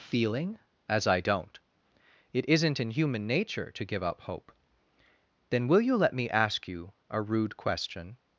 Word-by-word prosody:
Feeling 125 - -1 0.3
as 105 -2 +2
I 90 -1 +5
don't, - - -1 0.8
it 130 +1 +1
isn't 160 -3 +4
in 115 -3 -2
human 130 -6 0
nature 120 - -1
to - - -7
give - - -4
up - - -3
hope!" - - -11 1.0
"Then 120 0 +1
will 180 +8 +8
you 250 +3 +3
let 200 - +4
me 125 -2 -2
ask 110 -1 +2
you 90 +2 -11 0.2
a 110 +1 -2
rude 110 +1 -1
question?" 95 +9 -5
115 Hz, 165 wpm, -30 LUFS, 105-145 Hz, 1.0 s, will